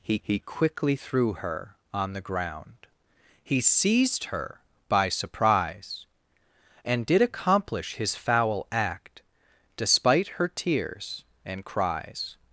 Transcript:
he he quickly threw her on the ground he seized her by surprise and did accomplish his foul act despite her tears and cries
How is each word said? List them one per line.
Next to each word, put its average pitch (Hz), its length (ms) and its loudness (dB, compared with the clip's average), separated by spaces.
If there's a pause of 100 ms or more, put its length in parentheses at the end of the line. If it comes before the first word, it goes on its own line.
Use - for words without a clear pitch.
he 107 200 0
he 104 200 0
quickly - 560 0
threw 123 380 0
her 90 420 -8 (160)
on 98 220 -4
the 95 140 -10
ground 87 580 -6 (580)
he 131 160 0
seized 226 680 2
her - 360 -8 (280)
by 98 180 4
surprise 98 960 0 (800)
and 120 220 -2
did 175 160 4
accomplish 196 760 0
his 107 200 -4
foul 113 540 0
act 104 520 -4 (560)
despite - 640 4
her 175 100 2
tears - 760 -4 (220)
and 95 180 -8
cries - 720 -4 (180)